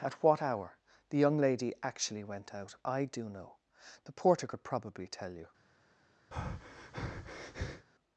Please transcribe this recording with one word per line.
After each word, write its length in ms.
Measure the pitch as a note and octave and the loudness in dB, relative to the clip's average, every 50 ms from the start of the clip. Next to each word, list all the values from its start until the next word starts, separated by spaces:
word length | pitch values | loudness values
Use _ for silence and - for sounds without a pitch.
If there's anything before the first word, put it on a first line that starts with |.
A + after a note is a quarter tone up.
| D3+ | -2
At 200 | C3 - - - | -4 -2 6 6
what 180 | D#3+ D3+ D3+ | 6 6 8
hour 360 | D#3 C#3 A#2+ G#2 F#2+ F2 - _ _ _ - _ _ _ | 4 0 0 -2 -4 -8 -12 _ _ _ -20 _ _ _
the 100 | - C#3+ | 4 6
young 180 | C#3+ C#3+ D3+ | 6 6 8
lady 360 | D3+ C#3 C3+ C3 A#2 B2+ A#2 - - - | 6 6 6 4 4 0 -4 -4 -2 -6
actually 400 | C3 - - - - A2 G#2+ G2+ | -6 -4 -4 -6 -4 -4 -8 -8
went 320 | G#2 G2+ G2+ G2+ - - | -8 -10 -12 -12 -12 -10
out, 200 | G2+ G2 F#2+ - - _ | -10 -10 -12 -14 -8 _
I 220 | C3 C3 C3+ C#3+ | -2 0 0 -2
do 240 | C3 - B2 A2+ A2 | -2 -4 -6 -8 -6
know. 280 | G2+ F#2+ - - - _ _ _ _ _ - - - - _ | -8 -10 -14 -16 -20 _ _ _ _ _ -20 -20 -20 -18 _
The 60 | - | -18
porter 360 | - - - F#3 F3 - C#3+ | -14 4 6 6 6 6 2
could 160 | - - A2 _ | -6 -8 -10 _
probably 420 | - C#3 A#2+ A2 G#2+ - - F#2 | -4 -4 -4 -4 -6 -10 -10 -10
tell 260 | F2+ - - G2+ F#2 | -10 -10 -10 -8 -8
you." 160 | F2+ E2+ E2 - _ _ _ _ _ _ _ _ _ _ _ _ _ _ _ _ - - - - - - - - - - - - - - - - - - - - - - - - - - - - - - - _ _ _ _ _ _ | -8 -10 -14 -16 _ _ _ _ _ _ _ _ _ _ _ _ _ _ _ _ -8 -6 -6 -6 -8 -8 -12 -16 -18 -18 -20 -14 -8 -6 -6 -6 -6 -8 -12 -12 -14 -14 -14 -14 -6 -4 -4 -4 -4 -12 -18 _ _ _ _ _ _